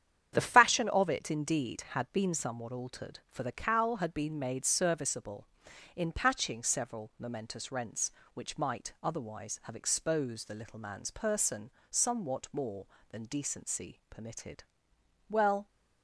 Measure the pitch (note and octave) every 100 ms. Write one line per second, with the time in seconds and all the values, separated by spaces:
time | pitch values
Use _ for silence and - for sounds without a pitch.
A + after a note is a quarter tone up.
0 | _ _ _ - - B3+ A#3 - G#3+ F#3+
1 | F#3 C3+ - D3+ D3 D#3+ A#2+ - - C3+
2 | B2 - F#3+ E3 C3 A#2 A#2 B2 B2+ -
3 | - - _ - B2 - - A3+ A3+ A#3
4 | E3+ D#3 D3+ D#3 B2+ C3 - - F3+ E3
5 | C#3 B2 G#2+ G#2 - _ - - - -
6 | E3+ - B3+ C4 - A#2 - - A#2+ A2+
7 | A2 - A#2+ A2+ A2 - - C3 A2+ -
8 | - - - - - - C#3+ A#2+ - -
9 | E3 E3 A2 G#2+ G#2+ - - A2+ - -
10 | - D#3+ C3 A2+ - G#2+ A2+ A2+ G#2 G2
11 | - - A3 G#3+ - - A2 _ _ -
12 | B3 A#3+ D#3 C3 - D3+ B2+ G2 F#2+ -
13 | _ A2+ A2 D3 C#3 - - - F#2 -
14 | _ - A2 - - - - _ _ _
15 | _ _ _ G#3+ G#3 G3+ G3+ _ _ _